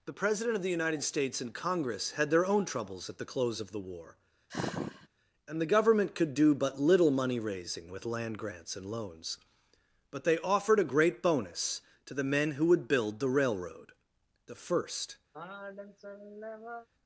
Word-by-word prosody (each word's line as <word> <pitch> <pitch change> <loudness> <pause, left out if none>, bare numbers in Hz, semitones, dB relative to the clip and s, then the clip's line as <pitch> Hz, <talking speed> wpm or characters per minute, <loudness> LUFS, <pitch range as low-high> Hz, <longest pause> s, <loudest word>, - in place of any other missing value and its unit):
The - - -10
President 215 +4 0
of 200 - -3
the 185 - -1
United 160 -4 -1
States 135 -3 -1
and 120 -4 -8
Congress 170 -8 -2
had 150 0 0
their 165 +2 +6
own 200 +1 +2
troubles 95 - -6
at - - -13
the - - -7
close 120 -4 -2
of 100 -4 -11
the 105 - -7
war, 90 -4 -13 1.3
and 155 +2 -6
the 165 - 0
Government 215 0 +5
could 165 -5 0
do 150 +2 +6
but 135 0 -2
little 175 0 +7
money 130 -2 0
raising 90 -5 -6
with 95 +5 -11
land 115 -2 -5
grants 95 -6 -8
and 95 - -12
loans. 100 -7 -7 0.7
But - - -10
they 165 -1 +4
offered 205 +4 +3
a 135 - +1
great 165 +3 +4
bonus 135 - 0 0.2
to - - -12
the 140 0 -2
men 145 +3 +1
who 150 +3 0
would 170 -8 +4
build 105 -2 +1
the 135 - -1
railroad. 125 -9 -1 0.5
The - - -14
first - - -3
140 Hz, 170 wpm, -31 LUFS, 110-170 Hz, 1.3 s, little